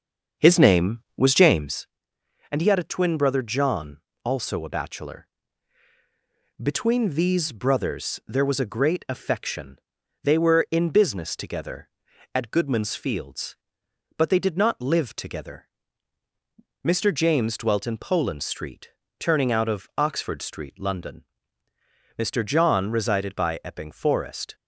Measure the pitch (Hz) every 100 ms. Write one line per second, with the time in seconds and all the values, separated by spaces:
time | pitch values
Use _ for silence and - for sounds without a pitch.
0 | _ _ _ _ 165 175 127 87 90 117
1 | _ - 135 - 175 85 73 - - _
2 | _ _ _ _ _ 151 180 190 165 -
3 | 180 160 139 131 113 120 143 95 76 71
4 | _ _ - 131 - 92 78 82 73 -
5 | 71 - _ _ _ _ _ _ _ _
6 | _ _ _ _ _ - 120 - 226 247
7 | 220 143 180 180 160 113 127 131 90 71
8 | - - - 120 139 135 110 110 143 175
9 | - 127 - 120 - - 69 69 _ _
10 | _ _ 139 160 165 165 - 165 170 175
11 | 175 101 80 - 92 85 76 67 - _
12 | _ _ _ 131 120 165 143 117 104 -
13 | 143 98 69 67 - - _ _ _ _
14 | _ - 165 180 180 160 220 - 127 165
15 | 131 - 90 82 73 73 _ _ _ _
16 | _ _ _ _ _ _ _ _ 147 180
17 | 208 147 165 151 113 - 113 104 120 113
18 | - 180 117 73 - - 71 - - _
19 | _ _ - 151 127 113 113 104 - -
20 | 151 - - 78 - - 71 - 95 95
21 | 80 - _ _ _ _ _ _ _ _
22 | _ - 110 123 104 151 165 101 98 113
23 | 107 101 98 - 85 82 87 - 78 -
24 | 151 120 73 - - -